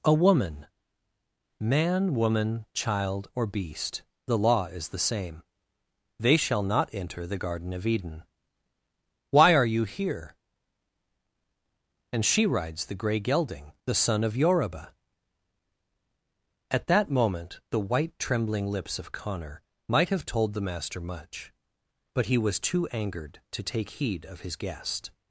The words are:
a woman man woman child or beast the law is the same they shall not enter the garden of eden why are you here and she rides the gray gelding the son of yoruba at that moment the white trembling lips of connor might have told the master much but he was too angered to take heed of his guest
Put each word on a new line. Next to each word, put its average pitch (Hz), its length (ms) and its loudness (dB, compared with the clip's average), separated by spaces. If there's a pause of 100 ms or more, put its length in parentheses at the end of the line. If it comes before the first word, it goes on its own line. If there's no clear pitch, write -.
a 156 120 6
woman 131 500 4 (920)
man 165 560 2
woman 110 580 2
child 101 640 -2
or 120 100 0
beast 98 560 -6 (240)
the 120 120 0
law 107 280 4
is 85 240 -8
the - 160 -2
same 87 380 -4 (760)
they 123 180 4
shall 113 260 0
not 107 280 0
enter 87 360 -6
the 95 100 -4
garden 87 340 -4
of 90 140 -6
eden 87 380 -2 (1040)
why 156 240 8
are 135 120 6
you 113 180 2
here 113 520 -6 (1800)
and 113 140 0
she 220 220 4
rides 82 400 -2
the 104 100 -8
gray 107 220 0
gelding 101 540 -2 (120)
the 127 80 0
son 110 300 2
of 110 120 0
yoruba 123 600 0 (1800)
at - 160 0
that 185 240 2
moment 98 480 0 (100)
the 107 160 0
white 131 320 -2
trembling 107 540 0
lips 98 260 -4
of - 140 -10
connor 82 500 -8 (260)
might 143 220 2
have 180 160 -2
told 110 280 0
the 101 140 -2
master 87 320 -6
much 85 540 -10 (600)
but 127 100 2
he 120 140 2
was 107 200 2
too - 280 0
angered 87 520 -6 (120)
to - 100 -6
take - 400 -4
heed 101 240 -2
of 90 160 -14
his 90 140 -8
guest - 560 -8 (200)